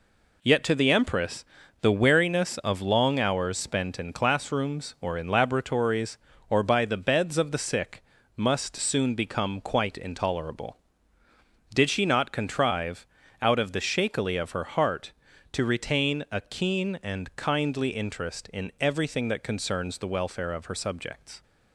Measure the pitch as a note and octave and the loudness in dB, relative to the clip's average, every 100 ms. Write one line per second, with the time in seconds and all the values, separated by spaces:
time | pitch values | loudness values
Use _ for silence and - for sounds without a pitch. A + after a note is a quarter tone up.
0 | _ _ _ _ B2 D3 - C#3+ C3+ F#3+ | _ _ _ _ 4 4 4 4 6 4
1 | B3 F#2 E2+ - - - - _ A2 G2+ | 4 0 -2 -6 -16 -20 -20 _ 2 6
2 | B2+ D#3 F3 F3 F3+ - G#2+ F#2+ F#2+ A2 | 6 6 4 0 -2 -2 -2 -2 2 4
3 | B2+ C#3 G#2 F#2+ F2+ F#2 - G2 F#2 - | 4 4 2 2 0 -4 -4 -2 -2 -6
4 | F2 - A#2+ C#3 - C#3+ C#3 D3 - - | -8 0 0 0 -2 -4 -2 -6 -10 -8
5 | F2+ E2+ E2+ G#2+ B2+ C3 - B2 A#2 A2+ | -4 -4 0 2 2 0 0 0 2 0
6 | A2+ - _ - _ G#2+ G#2 A#2+ A2+ G#2 | -2 -8 _ -20 _ 0 4 2 2 0
7 | F2+ C#3+ F3+ D3+ D3+ C#3+ - A2+ E2+ - | 2 2 2 -2 -2 -4 -2 -2 -4 -10
8 | _ _ _ - A2+ C#3 - - - C#3 | _ _ _ -2 0 0 -4 -6 -2 0
9 | C3 A2+ A2 - G2 G2 - B2 G#2 - | 0 0 -2 -2 -2 -4 0 0 0 -4
10 | F#2 F2 F#2 F2 D#2+ - - - _ _ | -10 -2 -2 -2 -6 -8 -12 -12 _ _
11 | _ _ _ _ _ _ _ B2 C#3+ - | _ _ _ _ _ _ _ 2 4 4
12 | F#3+ B2 C3+ - G2+ - C3 F2 E2+ F2 | 2 2 2 -4 -4 2 2 2 -2 -6
13 | - _ _ _ A2+ A#2+ G2+ F#2 - - | -16 _ _ _ 2 2 0 -2 -2 0
14 | G#3+ - F#2+ F2+ E2 F#2 E2 - C#3+ E2+ | 0 -2 -2 -2 -2 -6 -4 0 0 0
15 | - _ _ - _ - A#2+ A#2+ - C#3+ | -10 _ _ -20 _ -2 0 0 0 0
16 | C#3 D3 - G2+ _ - F#3 F#3+ F#3+ F#3 | 0 -2 -4 -6 _ -4 -2 -2 -4 -6
17 | G2+ G2 F2+ - - D3 D3 C3+ C3 G#2+ | -6 -6 -6 -6 -2 0 0 0 -2 -2
18 | G#2 - E2+ - - G2 F#2 _ C#3+ C#3+ | -6 -4 -8 -8 -10 -8 -8 _ -2 0
19 | D3+ C3 A#2+ A2 - G#2 - F#2 F2+ - | -2 -2 -2 -2 -2 -4 -2 -2 -4 -6
20 | F#2+ F#2 F2+ - F2 E2+ - F2+ G#2 F2 | -4 -2 -2 -4 -4 -6 -8 -6 -6 -6
21 | - - - - _ _ _ | -10 -12 -18 -20 _ _ _